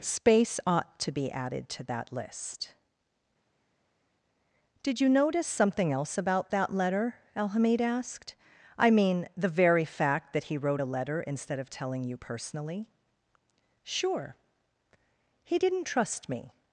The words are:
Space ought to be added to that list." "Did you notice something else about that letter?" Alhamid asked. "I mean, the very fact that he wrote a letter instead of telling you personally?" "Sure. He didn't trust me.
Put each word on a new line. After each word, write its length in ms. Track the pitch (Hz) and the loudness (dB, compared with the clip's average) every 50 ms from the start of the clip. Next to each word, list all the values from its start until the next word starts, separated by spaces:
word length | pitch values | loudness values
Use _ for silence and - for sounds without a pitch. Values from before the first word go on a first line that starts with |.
| - | -6
Space 560 | - - - _ 233 220 226 233 - - - - | -6 -6 2 _ 6 6 6 6 2 -2 -4 0
ought 340 | 185 175 170 - - _ - | 2 2 2 0 -2 _ -8
to 120 | - - | -8 -6
be 200 | 139 147 139 139 | -4 -4 -4 -4
added 380 | - 135 127 127 131 135 127 - | -4 -6 -6 -6 -6 -8 -8 -10
to 140 | - - 127 | -12 -12 -8
that 280 | - 123 117 - - | -6 -6 -6 -6 -6
list." 640 | 120 127 101 - - - - - - - - - - _ _ _ _ _ _ _ _ _ _ _ _ _ _ _ _ _ _ _ _ _ _ _ _ _ _ _ _ _ _ _ _ _ _ _ _ _ _ _ _ _ | -8 -8 -8 -10 -12 -12 -12 -12 -12 -12 -14 -16 -16 _ _ _ _ _ _ _ _ _ _ _ _ _ _ _ _ _ _ _ _ _ _ _ _ _ _ _ _ _ _ _ _ _ _ _ _ _ _ _ _ _
"Did 180 | - 277 254 226 | -4 -4 0 4
you 80 | 269 | 4
notice 400 | 262 262 269 285 311 339 339 320 | 6 6 6 4 4 2 0 -2
something 440 | - - - 214 202 - - 185 160 | -2 2 2 2 2 2 0 0 0
else 260 | 135 131 147 - - | 0 0 -2 -2 -4
about 320 | - 180 190 185 190 - _ | -4 -2 0 0 0 -2 _
that 220 | 208 196 190 - | -2 -2 0 0
letter?" 440 | - 190 185 185 185 202 220 247 - - _ _ _ | 0 0 0 0 0 0 -2 -4 -6 -8 _ _ _
Alhamid 440 | - 208 202 196 226 226 226 233 233 | -4 -4 -2 2 2 4 4 4 2
asked. 560 | 233 233 240 247 247 - - - - - - _ _ - - - - - - | 0 0 -2 -4 -6 -8 -12 -16 -18 -20 -20 _ _ -20 -20 -20 -20 -20 0
"I 120 | - 226 233 | 4 6 6
mean, 380 | 220 214 196 190 185 175 170 - _ | 8 8 6 4 2 0 -2 -6 _
the 120 | 180 185 | -4 -4
very 380 | 190 156 175 180 170 170 170 160 | 0 4 4 6 6 6 4 2
fact 480 | - - - 160 143 139 151 - - - | -2 -2 0 2 2 2 0 -2 -4 -4
that 120 | 156 - | -4 -4
he 120 | - 151 | -2 -6
wrote 240 | 143 135 143 143 143 | -2 0 0 0 0
a 60 | 139 | -2
letter 360 | 127 131 127 131 139 151 165 | -4 -2 -4 -4 -4 -4 -6
instead 380 | - 143 139 131 - - 147 135 | -4 -6 -8 -8 -6 -6 -6 -6
of 100 | 131 - | -6 -10
telling 340 | - - 135 131 131 131 127 | -10 -8 -6 -6 -4 -4 -4
you 140 | 123 123 | -6 -8
personally?" 760 | 120 - - 120 113 - - - 151 147 156 170 202 220 _ _ _ _ _ _ _ _ _ _ _ _ _ _ _ _ _ _ _ | -10 -8 -10 -8 -8 -8 -10 -10 -8 -8 -8 -8 -8 -10 _ _ _ _ _ _ _ _ _ _ _ _ _ _ _ _ _ _ _
"Sure. 540 | _ - - - - 370 370 220 139 - - _ _ _ _ _ _ _ _ _ _ _ _ _ _ _ _ _ _ _ _ _ | _ -8 -6 -2 -2 -2 -2 -2 -6 -8 -14 _ _ _ _ _ _ _ _ _ _ _ _ _ _ _ _ _ _ _ _ _
He 160 | _ - 339 349 | _ -4 0 0
didn't 260 | 370 370 370 370 330 | 2 2 0 -2 -4
trust 440 | - - 254 214 - - - - - | -2 -2 -2 -2 -2 -4 -10 -8 -8
me. 240 | 135 117 - 127 _ _ _ _ | -8 -8 -8 -16 _ _ _ _